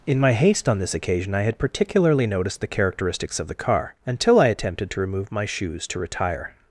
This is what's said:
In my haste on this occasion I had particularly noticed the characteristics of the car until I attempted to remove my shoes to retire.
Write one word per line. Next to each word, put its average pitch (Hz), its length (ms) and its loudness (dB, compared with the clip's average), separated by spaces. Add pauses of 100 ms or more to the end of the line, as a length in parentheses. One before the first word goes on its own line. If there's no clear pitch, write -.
In 135 120 2
my 135 140 4
haste 165 340 4
on 107 120 2
this 90 160 -4
occasion 92 400 -2
I 101 80 2
had 113 160 -2
particularly 156 640 2
noticed 98 340 -2
the 107 80 -6
characteristics 92 720 -2
of 80 80 -6
the 90 60 -8
car - 400 -2 (120)
until 226 340 4
I 147 80 6
attempted 101 440 -2
to - 80 -4
remove 95 320 -4
my 104 140 -4
shoes 82 420 -6
to - 120 -8
retire. 87 560 -4 (160)